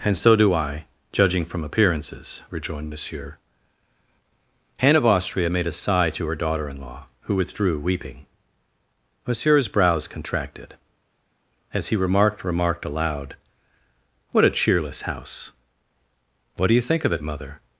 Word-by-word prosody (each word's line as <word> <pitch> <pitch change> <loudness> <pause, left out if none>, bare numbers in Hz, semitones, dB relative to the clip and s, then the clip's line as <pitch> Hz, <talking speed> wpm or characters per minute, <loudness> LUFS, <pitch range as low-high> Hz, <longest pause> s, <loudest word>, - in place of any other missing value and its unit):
"And 100 -3 +2
so 115 +6 +7
do 105 -3 +5
I, 75 -2 -3 0.3
judging 90 -3 +3
from 85 0 -6
appearances," 85 0 -1
rejoined 75 +1 -7
Monsieur. 75 0 -7 1.4
Anne 140 +4 +6
of 155 - +4
Austria 95 -4 +2
made 90 -1 -1
a - - -1
sigh 90 -2 +1
to 85 - -4
her 80 +1 -3
daughter 80 -1 -2
in 70 -1 -10
law, 60 -2 -14
who 100 - -2
withdrew, 95 -3 -1
weeping. 90 +4 -4 1.0
Monsieur's 135 +3 +3
brows 90 -6 +2
contracted, - - -7 1.0
as - - 0
he 110 - +1
remarked 100 +2 +2
remarked 85 -1 -1
aloud, 75 -2 -4 1.0
"What - - +5
a - - +7
cheerless - - +1
house. - - -6 1.0
What 95 - +2
do 115 - +4
you 120 - +5
think 160 +7 -1
of - - +2
it, 85 - -1
mother?" 75 -1 -9
90 Hz, 140 wpm, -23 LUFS, 75-100 Hz, 1.4 s, so